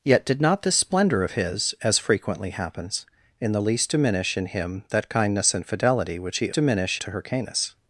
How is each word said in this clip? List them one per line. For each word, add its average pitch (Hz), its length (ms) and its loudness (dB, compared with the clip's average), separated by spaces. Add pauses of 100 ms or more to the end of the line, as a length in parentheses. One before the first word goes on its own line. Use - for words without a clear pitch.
Yet 131 220 6
did 135 160 0
not 156 220 2
this 185 120 0
splendor 180 480 2
of 87 100 -2
his, 92 500 -2
as 110 160 4
frequently 98 500 0
happens, 90 560 -6 (340)
in 113 120 0
the 104 100 2
least 110 300 0
diminish 117 440 2
in 95 120 -2
him 92 420 -6
that 107 200 0
kindness 101 440 2
and 92 120 -6
fidelity 107 520 0
which 90 220 -6
he 117 160 -2
diminish 113 460 2
to - 100 -8
Hyrcanus. - 680 -6 (140)